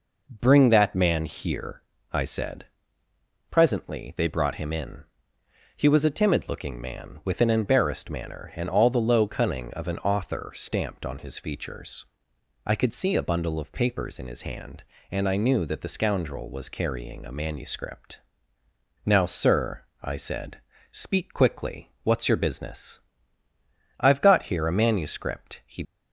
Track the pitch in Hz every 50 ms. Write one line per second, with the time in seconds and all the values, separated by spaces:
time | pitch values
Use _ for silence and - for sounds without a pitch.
0 | _ _ _ _ _ _ 120 - - 127 143 143 135 120 110 107 104 - - 92
1 | 92 85 85 80 78 73 - - - 87 71 55 53 53 50 - _ _ _ _
2 | _ _ - 76 69 - - - 58 50 50 50 - _ _ _ _ _ _ _
3 | _ _ _ _ _ _ _ _ _ _ - 165 165 156 110 90 - - 78 64
4 | 53 64 - - 85 82 - 82 76 71 69 - 78 76 80 80 71 57 50 -
5 | - _ _ _ _ _ _ _ _ _ _ _ _ _ _ - - 147 143 151
6 | 143 156 - - 208 208 156 101 - - 71 - - 71 64 60 60 65 57 50
7 | 50 50 - - _ 95 90 - 120 113 113 113 104 - 131 127 92 76 71 -
8 | - - 73 - - 104 101 50 - - - 85 85 85 87 101 113 123 120 123
9 | 113 113 120 113 110 104 - - 120 101 76 64 62 58 - - 78 87 85 -
10 | - 101 101 104 - _ - - - - - - - - - 101 80 64 - _
11 | - 67 65 67 - 69 - - - 78 71 - - - 50 - - - - -
12 | - _ _ _ _ _ _ _ _ _ _ _ _ - 110 - - 117 - -
13 | - 190 190 98 71 - 85 87 82 82 80 78 73 - - - 95 - - -
14 | 62 52 - - 65 64 60 - - 71 60 55 - - 67 71 - _ _ -
15 | _ _ 95 98 98 98 95 101 107 127 135 107 82 76 80 - - 82 - -
16 | 110 107 101 92 85 71 69 60 58 58 62 67 67 - - - 90 76 65 62
17 | 57 58 55 53 52 53 64 73 76 80 78 69 - - - - - - - _
18 | _ _ - - _ _ _ _ _ _ _ _ _ _ _ _ _ _ _ _
19 | _ 104 104 98 90 87 - - - 131 95 73 64 53 50 - _ _ _ _
20 | - 65 71 71 - - 73 55 50 - - - _ _ _ - _ _ - -
21 | - - - 190 - _ _ - 135 120 - - - - - - - _ _ _
22 | _ 110 113 - - - 117 80 85 78 67 - - 53 50 - - - - -
23 | _ _ _ _ _ _ _ _ _ _ _ _ _ _ _ _ _ _ _ -
24 | - 135 139 139 - 196 190 - - - 98 82 78 82 85 101 113 117 110 95
25 | 78 71 - - - - - - _ _ - - _ _ - - - _ _ _
26 | _ _